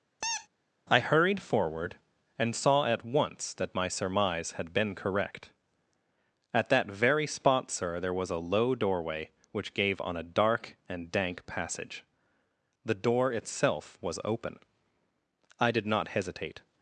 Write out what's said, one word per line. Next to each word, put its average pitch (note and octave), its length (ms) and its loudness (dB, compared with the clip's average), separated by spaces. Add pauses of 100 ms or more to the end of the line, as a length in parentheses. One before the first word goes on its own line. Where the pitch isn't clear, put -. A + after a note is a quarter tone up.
(880)
I B2+ 100 6
hurried F3 420 2
forward E2+ 540 -2 (420)
and A2+ 180 0
saw C#3 300 4
at A#2 180 0
once A#2 500 -2
that F#2 200 -4
my F#2 140 0
surmise F#2 640 0
had E2 200 -8
been G2+ 220 0
correct. - 560 -4 (1040)
At A2+ 160 2
that B2 160 4
very B2 400 2
spot, - 440 2
Sir, F2 300 -4
there F2+ 140 0
was F#2 160 -2
a E2+ 160 -2
low A2 280 2
doorway E2+ 560 -2 (220)
which G2 220 -6
gave G2 260 0
on F2 160 -4
a E2 60 -4
dark G#2+ 560 0 (100)
and F2 240 -8
dank F2+ 340 -2
passage. - 580 -8 (840)
The A2 80 0
door A#2+ 400 2
itself - 680 -2
was E2+ 240 -4
open. - 360 -4 (1000)
I A#2 120 4
did A2+ 140 0
not G#2 240 0
hesitate. F2+ 520 -4 (200)